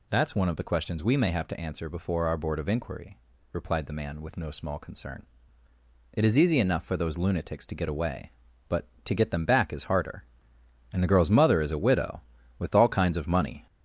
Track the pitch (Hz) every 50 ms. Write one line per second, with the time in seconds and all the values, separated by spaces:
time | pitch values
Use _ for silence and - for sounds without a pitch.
0 | _ _ - 113 135 - - 104 92 90 82 - - - 87 82 - - 87 78
1 | 82 107 135 143 120 90 82 85 80 - - - 82 78 76 - 85 78 78 82
2 | - - 85 85 85 80 82 80 78 78 78 78 73 87 107 123 - - 76 -
3 | - - - _ _ _ _ _ _ _ - 87 - - 85 80 76 71 76 76
4 | 73 71 73 76 78 78 - 85 82 76 76 - - 76 73 71 - - - -
5 | - 69 69 - - _ _ - _ _ _ _ _ _ _ _ _ _ _ _
6 | _ _ - 110 107 110 104 135 170 175 165 135 104 92 87 80 - - 95 80
7 | 85 82 76 87 90 98 95 82 - - - - - - 82 76 85 76 73 73
8 | 82 80 67 50 - - _ _ _ - _ _ _ _ 87 85 - _ _ -
9 | _ - 101 90 110 - - 82 80 85 127 131 104 - - 73 - - 95 92
10 | 82 - - 92 - - _ _ _ _ _ _ _ _ _ _ _ _ - 90
11 | 92 85 98 92 85 80 104 131 156 156 104 82 78 73 80 73 87 123 131 85
12 | 67 - - - _ - - - _ - _ - 92 - - 104 117 117 - 101
13 | 92 90 80 85 76 80 85 90 80 60 - - - _ _ _